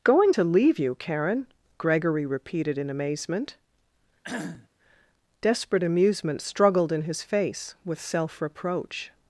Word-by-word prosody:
"Going 400 Hz, -1 st, +7 dB
to 270 Hz, -, +3 dB
leave 210 Hz, -, +5 dB
you, 125 Hz, -2 st, 0 dB
Karen?" 180 Hz, -, -2 dB, 0.3 s
Gregory 160 Hz, -1 st, +2 dB
repeated 145 Hz, +2 st, -3 dB
in 140 Hz, 0 st, -3 dB
amazement. 150 Hz, -, -4 dB, 1.8 s
Desperate 215 Hz, -4 st, +2 dB
amusement 175 Hz, -3 st, +2 dB
struggled 185 Hz, -5 st, +3 dB
in 155 Hz, -, -1 dB
his 160 Hz, 0 st, -4 dB
face 205 Hz, -3 st, -3 dB
with 165 Hz, -4 st, -6 dB
self 165 Hz, -2 st, -3 dB
reproach. 170 Hz, +3 st, -5 dB
170 Hz, 115 wpm, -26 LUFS, 150-195 Hz, 1.8 s, Going